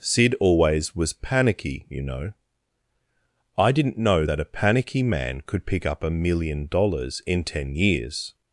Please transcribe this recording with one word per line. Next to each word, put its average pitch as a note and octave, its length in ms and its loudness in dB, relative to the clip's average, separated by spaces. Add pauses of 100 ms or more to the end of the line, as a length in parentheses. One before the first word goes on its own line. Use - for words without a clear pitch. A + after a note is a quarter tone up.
Sid A#2+ 360 4
always D#2+ 560 4
was E2 180 -2
panicky, A2+ 760 -2
you C2+ 140 -10
know." C#2 320 -8 (1200)
"I G#2+ 140 4
didn't C#3 280 0
know G2 260 4
that D2+ 160 0
a D#2 60 -4
panicky B2+ 580 0
man C#2 380 -2
could - 260 -6
pick E2+ 180 -2
up D2+ 180 -2
a D#2+ 80 -2
million E2 560 -2
dollars F2 600 -2
in F2+ 160 0
ten C#2 320 -6
years." D#2 580 0 (200)